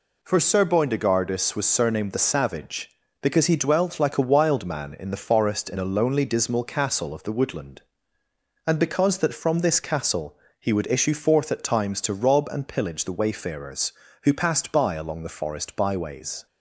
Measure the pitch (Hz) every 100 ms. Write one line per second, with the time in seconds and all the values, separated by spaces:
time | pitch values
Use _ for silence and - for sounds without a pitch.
0 | _ _ - 180 - 208 185 175 147 110
1 | 104 92 90 92 - - - - 117 110
2 | 101 - - 143 123 82 - - - _
3 | _ _ 143 165 151 160 139 156 180 -
4 | 143 - 127 143 156 135 90 76 71 76
5 | 98 98 - 113 104 101 - 95 95 98
6 | 123 139 131 117 113 120 120 - 139 -
7 | 76 78 - 110 131 80 69 67 _ _
8 | _ _ _ _ _ _ - 160 160 -
9 | 190 190 156 - 165 170 170 - - 151
10 | - 90 76 _ _ _ - 104 - 127
11 | - 151 - 156 135 - - 117 101 98
12 | - 98 123 143 147 143 139 - 98 78
13 | - 87 107 107 90 73 71 67 - _
14 | - _ 147 143 170 156 - 151 120 80
15 | 78 80 82 - 76 76 - - 98 95
16 | 80 69 64 - - _